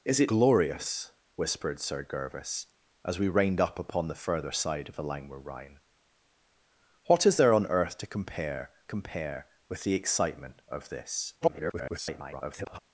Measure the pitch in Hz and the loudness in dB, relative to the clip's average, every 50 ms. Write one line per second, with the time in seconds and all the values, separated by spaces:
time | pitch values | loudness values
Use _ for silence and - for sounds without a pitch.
0 | _ - 135 135 143 95 113 110 120 135 127 98 82 71 71 - - - - - | _ 2 4 4 4 4 6 6 6 8 8 6 4 2 0 -6 -8 -8 -8 -8
1 | - - _ _ _ _ _ - 82 78 - - - 80 71 69 - - 76 69 | -10 -14 _ _ _ _ _ -4 -2 -2 -2 -4 -4 -4 -4 -4 -6 -6 -6 -6
2 | 71 - - 69 67 67 - 69 67 - - - - _ _ _ _ _ _ _ | -6 -6 -6 -6 -6 -6 -8 -10 -10 -8 -8 -8 -10 _ _ _ _ _ _ _
3 | _ 90 87 85 101 98 87 101 98 98 92 87 90 90 - - 85 - - 87 | _ -4 0 0 0 4 4 4 4 4 4 2 2 2 0 -8 -8 -2 -2 -2
4 | 82 80 73 - - - 85 80 73 71 - - - 80 78 73 69 - - - | -2 -2 -6 -6 -2 -2 -2 0 -2 -4 -4 -4 -2 -2 -2 -4 -6 -8 -8 -6
5 | 76 73 71 71 69 69 67 67 69 71 67 64 67 69 71 73 _ _ _ _ | -6 -4 -6 -6 -8 -12 -14 -12 -12 -12 -12 -12 -14 -16 -20 -20 _ _ _ _
6 | _ _ _ _ _ _ _ _ _ _ _ _ _ _ _ _ _ _ _ _ | _ _ _ _ _ _ _ _ _ _ _ _ _ _ _ _ _ _ _ _
7 | _ - 170 170 - 208 - - 139 120 113 107 101 - 85 90 87 82 - - | _ 4 4 6 6 4 6 8 8 8 8 6 4 4 2 2 2 2 -2 -10
8 | - - - 104 92 - - - 78 76 69 65 64 - _ _ _ - - 104 | -10 -6 -6 -6 -6 -6 -6 -4 -4 -4 -4 -6 -8 -10 _ _ _ -8 -8 -6
9 | 95 - - 90 78 73 69 67 - _ _ _ _ _ 110 98 - 104 95 95 | -6 -6 -6 -4 -4 -4 -6 -8 -12 _ _ _ _ _ -10 -4 0 0 0 2
10 | - - - - 92 80 - 62 65 65 - - _ - 65 71 - - - 64 | 0 -2 0 0 0 0 -2 -8 -14 -16 -16 -18 _ -10 -10 -10 -8 -10 -12 -10
11 | 60 - - - - - - _ - - - - - - - - - - - - | -10 -8 -8 -8 -8 -10 -10 _ 0 0 0 0 -6 -4 -4 -6 -6 -6 -8 -6
12 | - - - - - 69 - 67 69 73 - - - - - - _ _ | -6 -8 -8 -8 -10 -12 -8 -8 -8 -8 -8 -10 -12 -12 -12 -18 _ _